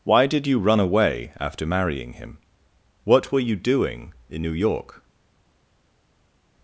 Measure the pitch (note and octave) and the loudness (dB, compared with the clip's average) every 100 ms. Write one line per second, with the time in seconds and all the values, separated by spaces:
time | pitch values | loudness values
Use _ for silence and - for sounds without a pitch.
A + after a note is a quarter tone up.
0 | - A2 C#3 D3 C#3+ B2+ G2 G#2+ F#2+ G#2 | 4 4 4 0 0 2 4 2 4 4
1 | F#2+ A#1+ A#1 - C#2+ - D#2+ F#2 F#2 C#2 | 2 0 -10 -8 -8 -6 -4 -2 -2 -4
2 | A#1+ A#1+ A#1 - _ _ _ _ _ _ | -10 -14 -16 -18 _ _ _ _ _ _
3 | - C3 - C#3 A#2+ G2+ A2 C3+ D#2+ A#1+ | 4 4 4 -2 0 -2 0 0 -2 -6
4 | A#1 - _ D#2+ E2 D#2+ G#2 D#2 - - | -16 -20 _ -6 -4 0 0 -2 -8 -20
5 | _ _ _ _ _ _ _ _ _ _ | _ _ _ _ _ _ _ _ _ _
6 | _ _ _ _ _ _ | _ _ _ _ _ _